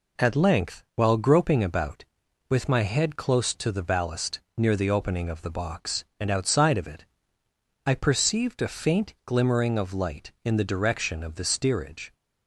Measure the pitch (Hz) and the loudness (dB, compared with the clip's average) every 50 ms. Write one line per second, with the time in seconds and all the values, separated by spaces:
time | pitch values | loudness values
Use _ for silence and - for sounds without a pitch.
0 | _ _ _ - 127 120 113 139 170 202 175 104 87 - - - _ _ _ - | _ _ _ 0 0 2 2 4 4 4 4 2 0 -4 -10 -20 _ _ _ 2
1 | 113 113 113 110 107 135 147 175 175 - 156 123 104 90 87 90 78 71 - - | 4 4 4 4 6 6 6 6 6 2 2 2 2 0 0 -2 -4 -4 -8 -14
2 | - _ _ _ _ _ _ _ _ _ 131 123 - - 131 120 110 92 107 147 | -20 _ _ _ _ _ _ _ _ _ -2 0 0 0 0 0 0 0 0 0
3 | 160 160 147 - - - 127 123 117 - - _ - 117 95 98 87 - 92 90 | 0 0 -4 -6 0 2 2 2 2 -2 -6 _ -6 -4 -4 -4 -2 -2 0 0
4 | 87 82 80 - - - - - _ _ _ - 113 113 107 98 101 98 101 104 | 0 -4 -6 -8 -8 -8 -10 -12 _ _ _ 0 2 2 2 2 2 2 0 0
5 | - 101 92 87 85 85 80 80 - 85 82 87 87 80 - - _ - - - | 0 -2 -4 -2 -4 -6 -8 -8 -10 -8 -6 -6 -8 -8 -10 -10 _ -8 -8 -8
6 | - _ _ _ 104 98 98 95 95 - - 147 147 160 135 101 78 76 76 - | -8 _ _ _ -4 -2 -2 -2 0 0 4 4 4 4 4 0 -2 -6 -14 -16
7 | - _ _ _ _ _ _ _ _ _ _ _ _ _ _ _ _ 139 131 - | -20 _ _ _ _ _ _ _ _ _ _ _ _ _ _ _ _ -2 -2 2
8 | - 156 131 - - - - 220 247 247 - - 123 - - - - 151 165 196 | 2 0 2 2 0 0 0 0 -2 -4 -4 -4 -6 -6 -6 -2 0 0 2 0
9 | 214 - - _ _ - 123 123 123 127 120 120 120 120 117 110 98 92 95 95 | -2 -4 -10 _ _ 0 2 4 4 4 4 2 2 2 0 0 -2 -2 -2 -2
10 | 95 85 78 71 - - _ _ _ 117 110 107 104 95 101 92 101 110 113 - | -2 -2 -4 -10 -16 -20 _ _ _ 0 2 2 2 0 0 0 2 0 0 0
11 | - - 85 80 82 80 80 - 90 - - - - 135 127 92 67 71 73 - | -4 -6 -4 -6 -8 -8 -8 -6 -2 -2 -2 0 0 0 0 0 -4 -8 -14 -16
12 | - - _ _ _ _ _ _ _ | -16 -18 _ _ _ _ _ _ _